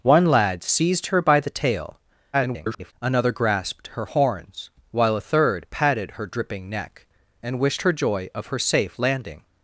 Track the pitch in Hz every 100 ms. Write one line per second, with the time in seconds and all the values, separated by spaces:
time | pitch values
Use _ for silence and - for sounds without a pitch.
0 | 123 156 175 127 104 90 - - 170 180
1 | - 185 170 147 139 - 139 95 78 -
2 | _ _ _ 139 127 117 85 110 - _
3 | 120 127 120 113 113 101 92 - - -
4 | 107 147 139 92 98 - - _ _ 117
5 | 113 107 - 156 143 92 - - 147 120
6 | 92 - 104 120 110 101 92 104 - -
7 | _ _ _ _ 120 127 139 - 185 156
8 | 127 101 95 117 - 127 - 147 98 -
9 | 127 135 107 76 _ _